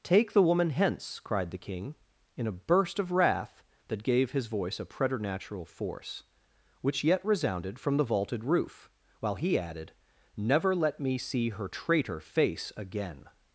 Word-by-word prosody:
"Take 205 +4 +5
the 205 - +8
woman 175 -1 +4
hence," 135 - 0
cried 95 -5 -2
the 95 - -8
king, 95 +8 -8 0.4
in 115 -3 -1
a 100 - -4
burst 175 - +2
of 180 -2 -2
wrath, 180 0 +2 0.2
that 110 -1 -5
gave 125 +1 +3
his 135 -4 0
voice 100 -3 -3
a - - -5
preternatural 105 -8 -3
force, - - -7 0.6
which 140 +1 0
yet 180 +4 +4
resounded 100 - 0
from 140 +1 +1
the 150 - +5
vaulted 115 0 -1
roof, 170 +5 0 0.3
while - - -1
he - - +2
added 80 -2 -7 0.4
"Never 150 - +3
let 155 -4 +1
me 130 -2 0
see 120 -1 -1
her 105 -2 -6
traitor 130 - 0
face 80 - 0
again!" 95 -7 -7
125 Hz, 165 wpm, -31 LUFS, 100-160 Hz, 0.6 s, the